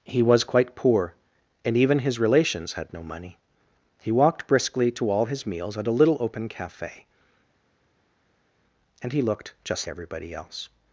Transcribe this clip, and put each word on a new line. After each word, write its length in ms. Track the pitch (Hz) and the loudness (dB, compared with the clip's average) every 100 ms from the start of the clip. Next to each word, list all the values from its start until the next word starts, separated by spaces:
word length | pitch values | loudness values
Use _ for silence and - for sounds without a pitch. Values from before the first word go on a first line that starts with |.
He 180 | - 123 | -2 2
was 220 | 117 120 | 6 6
quite 320 | - 127 123 | 6 2 2
poor, 400 | - 127 110 87 _ _ _ _ _ | 0 2 2 0 _ _ _ _ _
and 140 | 120 117 | -2 2
even 220 | 131 143 | 4 2
his 200 | 131 117 | 0 0
relations 540 | 110 139 165 85 82 | 4 4 2 -4 -8
had 180 | - 78 | -10 -10
no 120 | 85 | -12
money. 340 | 82 82 90 - _ _ _ _ _ _ | -12 -12 -14 -20 _ _ _ _ _ _
He 120 | 110 | -2
walked 360 | 113 151 - - | 2 2 2 2
briskly 440 | 135 - 131 120 | 2 2 0 -2
to 180 | 120 113 | 0 -2
all 160 | 101 | 0
his 200 | 113 139 | -2 -4
meals 320 | 110 85 90 104 | -6 -6 -6 -4
at 100 | 107 | -2
a 40 | |
little 260 | 117 160 151 | 4 4 4
open 300 | 113 110 110 | -4 -6 -10
cafe, 560 | - 92 - 85 - _ _ _ _ _ _ _ _ _ _ _ _ _ _ _ _ _ _ _ _ | -8 -12 -10 -12 -12 _ _ _ _ _ _ _ _ _ _ _ _ _ _ _ _ _ _ _ _
and 100 | 123 | -4
he 80 | 143 | -2
looked 320 | 113 104 - _ | 0 -2 -8 _
just 240 | - 87 - | -8 -6 -6
everybody 460 | 80 82 82 82 | -10 -12 -12 -10
else. 360 | 80 80 - - _ _ | -12 -12 -16 -18 _ _